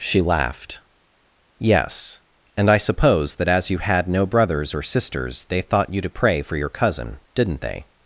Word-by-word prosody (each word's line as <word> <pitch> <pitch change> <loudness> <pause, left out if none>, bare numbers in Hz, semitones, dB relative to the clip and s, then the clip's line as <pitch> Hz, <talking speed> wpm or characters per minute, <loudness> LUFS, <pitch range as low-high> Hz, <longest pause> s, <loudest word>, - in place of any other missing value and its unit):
She 100 - +2
laughed. 85 -8 -2 0.8
"Yes, - - +1 0.3
and 105 +1 +4
I 105 - +6
suppose 75 -7 +3
that 90 - -3
as 90 +1 +3
you 95 - -1
had 90 +1 0
no 95 +2 +1
brothers 90 -9 0
or - - -4
sisters 65 -1 0
they 90 0 -3
thought 100 -2 -1
you 100 - -2
to 95 - -5
pray 75 - +1
for 80 +1 -7
your 75 0 -3
cousin, - - -2 0.2
didn't - - -1
they? - - -8
90 Hz, 180 wpm, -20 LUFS, 75-95 Hz, 0.8 s, I